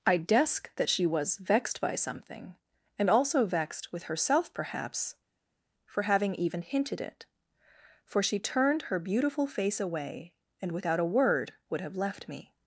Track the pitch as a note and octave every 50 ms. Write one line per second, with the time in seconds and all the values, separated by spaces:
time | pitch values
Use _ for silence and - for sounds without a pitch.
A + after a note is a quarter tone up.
0 | _ G#3 F3+ E3+ D#3+ - G#3+ A#3+ D#4 D4+ - - - - _ - D#3 - - -
1 | F3+ E3 D#3+ D#3 D3 F3+ - - F#3 - G3 B3 C4 - - - - - - -
2 | - C3 - - - - - - - F3 F3 _ _ _ _ _ _ _ _ -
3 | G#3 F#3+ G3 A#3+ C#4 - - C#4+ A3+ F3+ F#3 E3 D#3 - - - - - - E3+
4 | - - E3 E3 - - C4+ D#4+ F4 - _ - D#3 - - - C3+ A#2+ - -
5 | - - - _ _ _ _ _ _ _ _ _ _ _ _ _ _ _ - -
6 | G3 G#3+ G3+ G3 G#3 G3 F#3+ - F3 E3+ - F3 E3+ - - C#4 C#4 - - -
7 | - - _ _ - _ _ _ _ _ _ _ _ _ _ _ _ - _ _
8 | _ _ - G3+ G3 - A3 G3+ - - - C4 C4 C#4 D4 D#4 - - G#3 F3
9 | E3 F3+ F#3+ A#3+ C#4+ C#4+ C#4 - C#4+ C#4 - - F#3+ G3+ G#3 - G3+ F3+ E3+ D#3
10 | C#3+ C#3+ D3 - E3 - _ _ _ _ _ _ - F3 E3 F3+ - F3 E3 E3
11 | E3+ E3 F#3 B3+ C#4 G#3+ D#3+ C3+ A#2 - - _ _ _ E3 D#3 F#3 D3+ F#3 F#3
12 | G3 G3+ F#3+ - - - C#3+ - - _ _ _ _